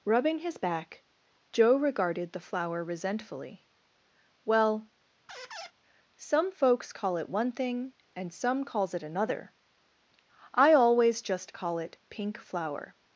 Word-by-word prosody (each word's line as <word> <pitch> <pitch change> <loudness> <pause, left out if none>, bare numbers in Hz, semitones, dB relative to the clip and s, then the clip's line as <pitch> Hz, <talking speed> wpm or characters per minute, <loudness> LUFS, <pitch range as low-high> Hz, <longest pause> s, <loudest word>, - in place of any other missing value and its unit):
Rubbing 250 +9 +2
his 345 0 -6
back, 165 -3 -5 0.5
Joe 230 +2 +6
regarded 180 - -1
the 185 - -7
flower 170 -1 -4
resentfully. 190 +6 -7 0.8
"Well, 220 -1 +3 1.3
some 320 +6 0
folks 260 -9 +2
call 190 -4 -2
it 160 - -5
one 230 +5 -1
thing 250 +1 -4 0.2
and 180 -2 -8
some 255 +7 -1
calls 200 -9 -3
it 175 - -4
another 185 +10 -4 1.0
I 285 +5 +8
always 235 -3 +6
just 185 -3 -5
call 170 -2 -4
it 165 0 -8
Pink 210 +1 -6
Flower." 160 -5 -7
215 Hz, 125 wpm, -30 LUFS, 175-250 Hz, 1.3 s, I